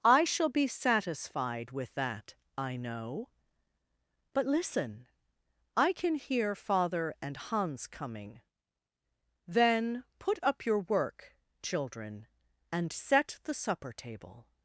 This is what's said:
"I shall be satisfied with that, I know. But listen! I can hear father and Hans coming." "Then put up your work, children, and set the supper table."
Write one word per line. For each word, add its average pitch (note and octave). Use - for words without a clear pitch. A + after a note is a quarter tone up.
"I C4+
shall D#4+
be C#4+
satisfied C3
with B2+
that, B2
I C3
know. A#2+
But C4
listen! D3+
I E4
can E4
hear A#3
father F3
and C#3
Hans F3+
coming." A2+
"Then A#3
put G#4
up -
your G#3+
work, -
children, A2+
and E3+
set -
the D4+
supper D3+
table." A2